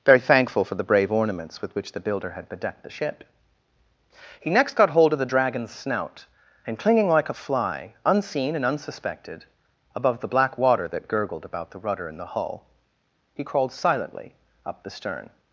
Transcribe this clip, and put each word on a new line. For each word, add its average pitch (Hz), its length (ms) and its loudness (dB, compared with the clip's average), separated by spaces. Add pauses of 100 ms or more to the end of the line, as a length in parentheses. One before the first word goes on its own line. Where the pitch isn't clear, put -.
Very 131 160 8
thankful 123 460 4
for - 80 -8
the 95 100 -4
brave 98 280 4
ornaments 101 500 -2
with 95 140 -10
which 98 160 -6
the - 80 -8
builder 95 320 -4
had 90 180 -12
bedecked 92 340 -8
the - 60 -16
ship, - 340 -6 (1160)
he - 100 -4
next 240 240 2
got 202 160 6
hold 156 240 6
of 143 60 0
the 131 60 2
dragon's 127 440 0
snout, - 560 -6 (400)
and 110 140 -6
clinging 220 300 4
like 156 200 4
a 131 40 -6
fly, 101 580 -2 (140)
unseen 160 500 2
and 139 100 -2
unsuspected, 107 800 -6 (520)
above 120 240 0
the 101 80 -6
black 131 280 0
water 120 300 2
that 82 220 -8
gurgled 90 360 -4
about 85 280 -10
the 98 60 -16
rudder 92 280 -6
and 80 140 -12
the 87 40 -10
hull, - 380 -8 (680)
he 147 100 -10
crawled 131 300 -2
silently - 580 -2 (340)
up - 200 -12
the - 60 -10
stern. 76 400 -10 (220)